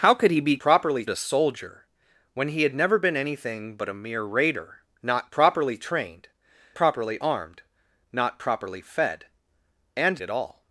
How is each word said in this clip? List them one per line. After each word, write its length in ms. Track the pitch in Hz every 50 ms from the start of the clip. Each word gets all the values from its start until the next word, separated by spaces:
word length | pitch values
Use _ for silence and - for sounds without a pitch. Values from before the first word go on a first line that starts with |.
How 140 | - 202 247
could 160 | - 233 190
he 80 | 170 151
be 180 | 143 151 143
properly 480 | 139 - 147 156 175 - 160 139 123 104 -
a 80 | 95
soldier 680 | - - - 139 135 156 147 123 - - 92 90 - _ _ _ _ _ _ _ _ _ _
when 140 | _ 127 139
he 160 | 147 151 160
had 100 | 151 143
never 260 | 131 139 165 185 220 208
been 180 | 180 180 160
anything 580 | 135 139 147 147 139 - 120 113 107 107 110 110
but 140 | 104 107 98
a 40 |
mere 300 | 98 101 107 113 113 113
raider, 600 | 107 101 104 123 147 160 143 98 82 - - - _ _ _ _
not 260 | - 120 123 123 - _
properly 480 | - - 151 175 175 170 147 131 113
trained, 520 | 101 - - 175 160 113 87 82 87 - _ _ _ _ _ _ _ _ _ _
properly 440 | - 170 156 139 127 113 110 110 -
armed, 440 | - 156 143 104 82 82 87 - _ _ _ _ _ _ _ _ _ _
not 280 | - 123 123 120 - _
properly 420 | - 127 113 - - 95 92 92
fed, 460 | - - - - 156 110 80 - - _ _ _ _ _ _ _ _ _ _ _ _ _ _
and 280 | - 156 185 190 120
at 80 | 90 90
all? 300 | 107 127 120 - - _ _ _